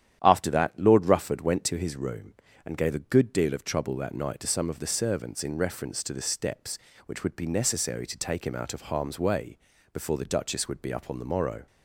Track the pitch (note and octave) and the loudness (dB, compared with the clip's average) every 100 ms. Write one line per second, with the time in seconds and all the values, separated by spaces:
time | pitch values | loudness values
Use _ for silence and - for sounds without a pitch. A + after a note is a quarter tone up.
0 | _ _ F#2 F#2 - D2+ E2+ - G2+ A2 | _ _ 6 6 4 2 0 4 8 8
1 | E2+ F#2 - C#2+ D#2+ F2+ - E2+ F2 C#2 | 8 4 4 -2 0 0 0 -2 -4 -4
2 | C2 A1+ G1+ - _ - - D#2 D#2+ D2 | -6 -6 -14 -20 _ -18 -10 0 0 0
3 | - B2+ A#2 G2 D#2 C#2 - E2 C#2 C2 | 4 4 6 2 2 0 -2 -2 -2 -4
4 | C2+ A1+ C#2+ - - - E2+ D2 D2+ - | -4 -4 -4 -4 -4 -2 -2 -4 -4 -2
5 | A2+ F2+ A#1+ - D2 D#2 F2+ - C#2 - | 0 -2 -4 -6 -4 -2 -2 -2 -8 -6
6 | - C2 - - E2 - - - - - | -6 -6 -4 -2 -4 -6 -12 -12 -14 -20
7 | - - E2 - E2 F2+ C3 G#2 - A#1+ | -12 -4 -4 -4 -2 0 0 -2 -4 -4
8 | B1 - - E2+ D2+ B1 A#1+ - - D2+ | -8 -6 -4 -4 -4 -6 -6 -8 -4 -4
9 | C#2+ D2 F2+ F#2+ - - _ _ _ - | -2 0 0 0 -4 -16 _ _ _ -10
10 | - D2 - E2 - - - C2 C2+ A#1+ | -2 -2 0 -2 -2 -4 -4 -4 -6 -6
11 | - B1+ B1 F2+ D2 G#1+ - _ | -6 -8 -2 0 0 -4 -14 _